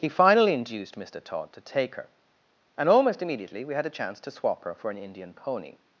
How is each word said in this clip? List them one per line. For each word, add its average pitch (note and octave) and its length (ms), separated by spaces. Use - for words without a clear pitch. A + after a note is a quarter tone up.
He D#3 80
finally G3 460
induced A2+ 420
Mister F#2 220
Todd D#2+ 340
to - 80
take C3 320
her - 160
and C#3+ 140
almost A#3+ 320
immediately, A#2 420
we C#3+ 120
had D3+ 100
a D#3 60
chance - 300
to C#3 100
swap - 320
her F2 100
for - 160
an G2+ 80
Indian F#2+ 380
pony. A2 420